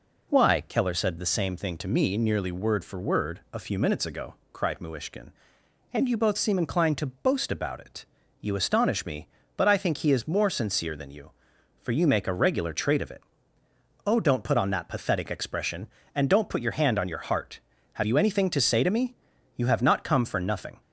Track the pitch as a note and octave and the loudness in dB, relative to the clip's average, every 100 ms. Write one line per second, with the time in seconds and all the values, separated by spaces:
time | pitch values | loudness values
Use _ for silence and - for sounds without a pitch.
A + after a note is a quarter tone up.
0 | _ _ _ C#4 F3+ E2 - - F#2 F2 | _ _ _ 4 6 4 0 0 2 0
1 | G2 E2+ F2+ - F#2+ F#2 F#2+ E2 F2+ C3+ | -2 -2 -4 -2 -2 -2 -4 -4 -2 0
2 | A#2 G#2 A2 G#2+ F#2 F2 A2 G#2 - F#2 | 2 2 2 2 0 -2 0 -2 -2 -8
3 | G#2+ F3 D#2 E2+ _ G#2+ - G2 D3+ F3+ | -2 -2 -2 -8 _ -12 -4 0 0 0
4 | E2 D2+ C2 - _ - F2 D#2 E2 D#2 | -4 -6 -10 -14 _ -4 -4 -2 -8 -8
5 | - - A#1 _ _ _ _ _ _ - | -10 -14 -16 _ _ _ _ _ _ -2
6 | B3+ A3+ A3 G3+ - F#3+ E3 F3+ D#3+ D3+ | 0 2 0 0 0 0 0 2 2 0
7 | C#3 - - C#4 - D#2+ D2+ C2 - - | -4 -2 0 0 -2 -4 -4 -8 -14 -18
8 | - _ _ _ G#2+ G2 - A3 A3 G#2 | -18 _ _ _ -2 -2 2 2 2 0
9 | - D2+ - _ _ - G3 G3+ F3+ D3+ | -6 -8 -10 _ _ 0 2 4 2 0
10 | D#3 C3 C3+ F#3+ G#3 - G#2+ - E2 D2+ | 2 2 2 0 0 0 -2 -2 -4 -6
11 | C#2 C#2+ C#2+ _ _ _ _ _ - B2 | -10 -12 -16 _ _ _ _ _ -2 2
12 | E3+ G#2+ - F#2 D#3+ B2+ E2+ D#2+ - D3 | 4 4 2 2 2 0 -4 -2 0 0
13 | D2 - _ _ _ _ _ _ _ _ | -2 -10 _ _ _ _ _ _ _ _
14 | - A#3 D3+ C3 - B2+ G2 F#2+ - A2 | 0 2 2 0 2 2 2 -2 -4 -6
15 | - F#2+ F2 E2+ - E2+ - E2+ G#2 _ | 0 -2 -2 -6 -4 -4 -4 -6 -10 _
16 | _ D3 C#3 G3+ G#3+ C#3+ A#2 B2 D3 G#2 | _ -2 2 2 2 -2 -2 2 2 2
17 | F2+ D#2 - F#2 - - _ _ _ - | 0 -6 -2 -4 -4 -18 _ _ _ -4
18 | G#2+ B2+ G#3 - F#3+ C#3+ - A#2 D#3 A3 | 0 2 2 2 0 0 2 2 2 0
19 | B3+ - _ _ _ - B2 A2 B2+ F#3 | -2 -6 _ _ _ -4 0 2 2 2
20 | - C#3+ A#2 G2 F2+ G2+ - - _ | 2 0 2 -2 -2 -4 -6 -16 _